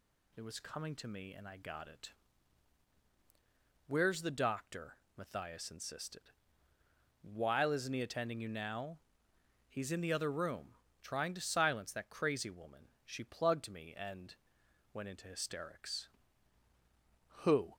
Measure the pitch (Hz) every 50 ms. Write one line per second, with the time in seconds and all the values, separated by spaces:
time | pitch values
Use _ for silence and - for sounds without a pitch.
0 | _ _ _ _ _ _ _ 113 113 113 107 - - - - 151 156 156 147 -
1 | - 120 104 98 95 95 92 92 101 98 95 98 95 95 78 78 78 78 80 -
2 | - - - _ _ _ _ _ _ _ _ _ _ _ _ _ _ _ _ _
3 | _ _ _ _ _ _ - _ _ _ _ _ _ _ _ _ _ - 139 151
4 | 175 190 185 160 165 165 139 131 135 117 107 101 - _ - 90 78 - - _
5 | _ _ _ - 95 - - 101 90 85 85 85 - - 85 82 - - - -
6 | - - - - _ - _ _ _ _ _ _ _ _ _ _ _ _ _ _
7 | _ _ _ _ - - 101 107 113 113 117 127 151 151 147 139 123 131 135 131
8 | 123 113 - 120 120 117 117 113 113 110 110 110 107 107 110 117 131 151 170 -
9 | _ _ _ _ _ _ _ _ _ _ _ _ _ _ - 135 131 127 165 175
10 | 170 165 160 151 156 151 139 151 175 170 127 85 69 65 - - _ _ _ _
11 | - - 135 139 151 175 180 180 - - - 170 160 156 131 110 98 - - 107
12 | 104 _ - - 156 151 143 131 - 110 90 87 85 76 69 69 - - _ _
13 | _ - - - 117 - - - 160 165 165 156 - - 98 85 80 80 - -
14 | 101 98 98 92 90 90 - _ _ _ _ _ _ _ _ _ _ _ _ 107
15 | 104 101 95 - - 92 90 - - - - 85 82 - - - - - - -
16 | - - - _ _ _ _ _ _ _ _ _ _ _ _ _ _ _ _ _
17 | _ _ _ _ _ _ - - - 175 151 123 87 - -